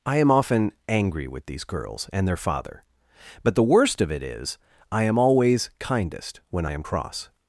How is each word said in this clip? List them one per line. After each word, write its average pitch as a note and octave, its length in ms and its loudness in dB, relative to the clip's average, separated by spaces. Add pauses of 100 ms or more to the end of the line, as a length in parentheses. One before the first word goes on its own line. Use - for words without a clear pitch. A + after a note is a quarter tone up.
I C3+ 120 0
am D3 140 6
often B2 400 2 (180)
angry F#2+ 380 0
with C2 180 -12
these C2+ 180 -10
girls A1 480 -10
and F#2+ 160 0
their F2+ 100 0
father; - 460 -6 (600)
but A2+ 120 2
the A#2+ 80 6
worst G#3 380 4
of D#2+ 100 0
it C#2+ 120 -6
is, B1 340 -10 (320)
I A2 140 0
am A2 140 2
always B2 600 4
kindest - 600 -6 (100)
when F2 160 -2
I D2+ 80 -4
am D2 120 -6
cross. - 480 -8 (200)